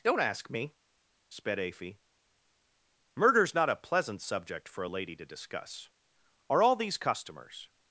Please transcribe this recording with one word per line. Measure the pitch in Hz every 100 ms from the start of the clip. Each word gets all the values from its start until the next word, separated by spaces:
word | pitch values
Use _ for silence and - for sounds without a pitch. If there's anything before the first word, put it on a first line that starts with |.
"Don't | 226 277
ask | 127 98 -
me," | 117 147 _ _ _ _ _ _
sped | - 113 98
Afy. | 90 87 90 95 _ _ _ _ _ _ _ _ _ _ _
"Murder's | - 220 233 180
not | 165 151
a |
pleasant | 107 - 175 139 101
subject | - 101 90 82 -
for | -
a | 90
lady | 95 87
to | 82
discuss. | 80 78 - - - - - _ _ _ _ _ _
Are | 147
all | 233
these | 240 220 -
customers? | 139 110 - 73 - - - _ _